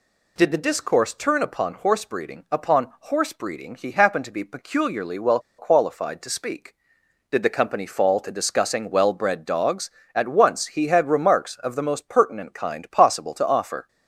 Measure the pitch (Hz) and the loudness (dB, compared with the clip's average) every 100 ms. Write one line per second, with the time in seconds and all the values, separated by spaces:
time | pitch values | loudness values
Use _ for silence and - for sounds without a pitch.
0 | _ _ _ - 170 156 262 294 - 139 | _ _ _ 0 2 2 -2 -4 2 2
1 | 110 - - 294 240 - 92 - 190 214 | 2 -2 -2 0 -2 -4 -6 -2 0 0
2 | - 98 73 67 _ 156 - 147 120 _ | -2 -10 -10 -16 _ -6 2 2 2 _
3 | - 294 302 - 104 76 69 120 123 123 | -6 -4 -4 -6 -10 -8 -12 -12 -6 4
4 | 202 165 123 104 - 139 - 285 302 123 | 4 2 -8 -8 -10 -14 -6 -4 -2 -4
5 | 87 92 117 120 _ _ - 160 95 - | -6 -2 0 0 _ _ 2 2 2 -6
6 | 80 82 127 - 240 - - _ _ _ | -8 -8 -10 -8 -8 -12 -16 _ _ _
7 | _ _ _ 127 104 - 113 113 92 - | _ _ _ 0 0 0 -2 -2 -8 2
8 | 95 98 - 98 - - 98 117 104 95 | 2 2 -2 -6 -2 0 0 -4 0 2
9 | 101 95 104 87 80 85 110 185 - _ | 2 2 -4 -4 -4 0 0 -2 -10 _
10 | _ - 120 165 190 85 - - 151 175 | _ -4 0 4 4 2 -8 -4 2 2
11 | 143 147 175 135 - - 127 123 147 147 | 2 2 4 2 0 -8 -6 -4 -4 -6
12 | _ 247 - 113 87 - 90 78 - - | _ 2 2 -2 -14 -8 -8 -8 -6 4
13 | 139 - 78 76 - 127 98 71 - _ | 4 4 -10 -4 0 0 -2 -10 -12 _